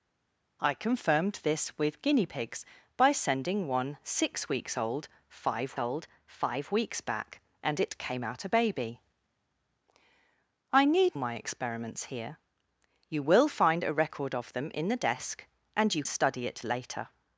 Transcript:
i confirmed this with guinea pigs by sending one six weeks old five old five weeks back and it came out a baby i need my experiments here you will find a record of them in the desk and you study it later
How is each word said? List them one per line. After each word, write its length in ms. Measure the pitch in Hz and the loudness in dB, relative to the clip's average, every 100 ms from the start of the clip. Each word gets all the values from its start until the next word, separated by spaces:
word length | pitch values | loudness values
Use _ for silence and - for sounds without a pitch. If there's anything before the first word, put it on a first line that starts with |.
| _ _ _ _ _ _ | _ _ _ _ _ _
i 120 | 143 | -4
confirmed 640 | 139 220 247 - 151 190 - | -2 0 0 4 2 2 0
this 360 | 151 156 - - | -2 0 -4 -2
with 240 | 151 - | -2 0
guinea 240 | 277 294 175 | 2 2 2
pigs 400 | 143 117 - - - _ - | -4 -8 -8 -16 -20 _ 4
by 140 | 262 | 4
sending 540 | 285 - 135 139 208 156 | 4 0 0 0 -2 0
one 300 | 127 131 147 | -2 -2 -6
six 460 | - - 156 - - | -8 -2 -2 -4 -4
weeks 260 | 131 - - | -4 -2 -4
old 320 | 113 135 - _ _ | -2 -4 -8 _ _
five 480 | - 131 113 131 - | -4 -2 -2 -4 -2
old 300 | 120 147 - _ _ | -2 -4 -8 _ _
five 460 | - 127 127 143 | -4 -2 -2 -2
weeks 280 | 208 214 - | -2 -2 -6
back 400 | - 110 - - _ _ | -4 -6 -6 -16 _ _
and 180 | - 151 | -4 -2
it 180 | 190 - | -4 -4
came 260 | - 127 | -6 -4
out 200 | 117 120 | -6 -8
a 40 | 185 | 0
baby 540 | 233 233 165 117 117 _ _ _ _ _ _ _ _ _ _ _ _ _ _ _ _ _ | 2 2 -2 -6 -8 _ _ _ _ _ _ _ _ _ _ _ _ _ _ _ _ _
i 120 | 269 | 6
need 320 | 277 339 359 143 | 6 6 4 2
my 180 | 123 | -4
experiments 680 | 117 - - 123 117 117 113 | -4 -8 -4 -4 -4 -6 -8
here 340 | - 127 117 156 _ _ _ _ _ _ _ | -8 -8 -8 -12 _ _ _ _ _ _ _
you 140 | 156 | -2
will 260 | 139 196 294 | 6 6 6
find 360 | - 175 165 | 4 4 4
a 100 | - | 0
record 420 | 151 156 - 135 | 2 0 0 -4
of 180 | 127 120 | -4 -4
them 160 | 123 147 | -6 -4
in 140 | - 175 | -2 -2
the 80 | 247 | 0
desk 500 | 120 123 - - - _ _ | -2 -2 -6 -12 -16 _ _
and 200 | - 214 | 0 2
you 100 | 156 | 0
study 400 | 139 - 143 131 | -4 0 0 0
it 180 | 120 - | -6 -6
later 460 | 113 123 120 - 113 _ _ | -4 -4 -4 -10 -10 _ _